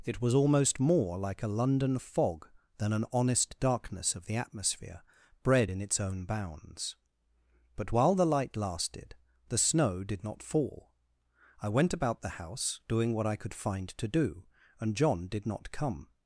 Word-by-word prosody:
It 120 - -5
was 120 -1 +2
almost 140 -1 +5
more 135 - +3
like 95 +1 -6
a 110 +1 -1
London 135 0 +2
fog 85 -8 -2 0.3
than 105 0 -1
an 110 +1 0
honest 125 -1 +3
darkness 110 -8 0
of 95 -4 -13
the 110 - -4
atmosphere, 115 -4 -3 0.4
bred 125 -6 +5
in 95 +1 -5
its 100 0 +2
own 95 -2 -4
bounds. 95 -7 -6 0.8
But - - -8
while 125 +11 +5
the 180 -2 +4
light 140 -6 +1
lasted, 95 -6 -4 0.3
the - - -1
snow 110 - +4
did 100 -2 -6
not 105 0 -9
fall. 135 - -3 0.7
I 105 - -4
went 145 - +3
about 115 -11 -1
the - - -7
house - - -3
doing 115 0 +1
what 110 0 -1
I 105 0 -1
could 105 - -10
find 95 -3 -5
to 115 - -6
do, 110 - -1 0.3
and 110 -2 -2
John 95 - +2
did 105 +2 -6
not 105 -3 -6
come. - - -5
110 Hz, 175 wpm, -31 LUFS, 100-130 Hz, 0.8 s, almost